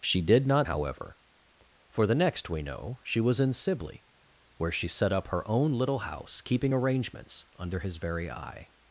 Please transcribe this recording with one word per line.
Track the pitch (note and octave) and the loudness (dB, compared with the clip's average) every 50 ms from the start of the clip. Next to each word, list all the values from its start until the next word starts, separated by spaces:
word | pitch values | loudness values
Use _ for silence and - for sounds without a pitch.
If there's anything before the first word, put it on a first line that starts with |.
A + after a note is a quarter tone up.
She | - - - F#2 | 0 2 2 2
did | E2+ E2+ A2 C3+ C3+ | 6 6 6 6 6
not | C3+ C#3 D3 | 4 4 4
however; | C#3 F#2 D2+ D#2 D2 C#2 C2 - - - - - _ _ _ _ _ _ _ _ - _ _ _ _ _ | 2 2 0 -2 -2 -2 -4 -6 -12 -14 -14 -20 _ _ _ _ _ _ _ _ -20 _ _ _ _ _
for | - - A2 | 0 2 2
the | G2 A#2 | 4 4
next | D3 F3+ E3+ - - - - | 4 4 2 0 -2 -6 -4
we | E2+ D#2 | -4 -4
know | D2 C#2+ C2 - - F#2+ C3 - - | -4 -6 -8 -8 -8 -8 -10 -10 -8
she | - - A2+ | -2 0 2
was | A2+ B2 A#2+ B2+ | 4 4 4 4
in | C3+ C3 B2+ | 4 2 2
Sibley, | - - - F#3 A#2+ F2+ - C#2 - _ _ _ _ _ _ - - - _ - | 2 0 0 0 -2 -4 -10 -10 -14 _ _ _ _ _ _ -20 -20 -20 _ -6
where | - E2 E2+ | -2 -2 -2
she | E2 - - | 0 -2 -2
set | F2 - - G#2+ F#2+ | 0 2 2 2 2
up | G2 F#2+ - | 2 0 -2
her | - - F2 - | -2 -4 -4 -2
own | - A2 A#2+ D3 D#3 C#3 | 0 2 2 2 2 2
little | A#2 B2+ C3+ C#3 A#2+ | 0 0 0 -2 -4
house | G2+ - D2+ - - - - - | -4 -6 -8 -10 -8 -8 -8 -8
keeping | - - B2 B2+ C#3+ C3+ | -2 -2 0 0 2 2
arrangements | C3 B2+ B2+ C3 C3 C3 B2 - - C#2+ - - - - - _ _ - | 0 2 2 2 0 0 -2 -4 -8 -12 -12 -10 -10 -10 -10 _ _ -8
under | F2+ F2+ F#2 F2+ | -6 -4 -4 -2
his | - F#2+ E2+ D#2+ | -4 -4 -6 -4
very | - E2+ E2+ E2+ E2+ D#2+ | -4 -4 -4 -4 -4 -6
eye. | B1 - - - - - - - _ _ _ _ | -8 -10 -10 -12 -12 -14 -18 -20 _ _ _ _